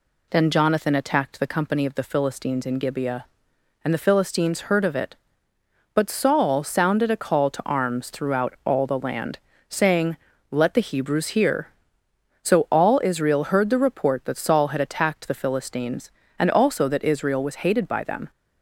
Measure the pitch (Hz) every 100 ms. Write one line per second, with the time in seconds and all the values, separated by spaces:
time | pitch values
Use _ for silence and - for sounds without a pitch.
0 | _ _ _ 170 160 160 156 156 - 143
1 | - 143 139 - 139 160 147 147 139 139
2 | 127 147 139 - 135 131 127 131 135 135
3 | 127 123 - _ _ _ _ _ 151 160
4 | - 196 185 - 165 170 - 202 190 139
5 | - - _ _ _ _ _ _ _ -
6 | 208 - 269 302 175 135 151 - 180 208
7 | 226 220 - 151 139 - - 139 127 123
8 | - - 143 131 123 - - 135 135 135
9 | 127 117 - - _ _ _ - 196 175
10 | 165 160 _ _ _ 143 160 - - 135
11 | 135 151 160 220 180 - - _ _ _
12 | _ _ _ _ - 175 - 156 190 269
13 | 185 165 151 143 151 190 208 254 269 -
14 | 143 131 - 131 - 156 147 147 143 -
15 | 160 - - 135 139 131 - 127 120 131
16 | - _ _ - 180 - 254 - 139 139
17 | 151 147 143 135 139 - 127 170 190 110
18 | - - - _ _ _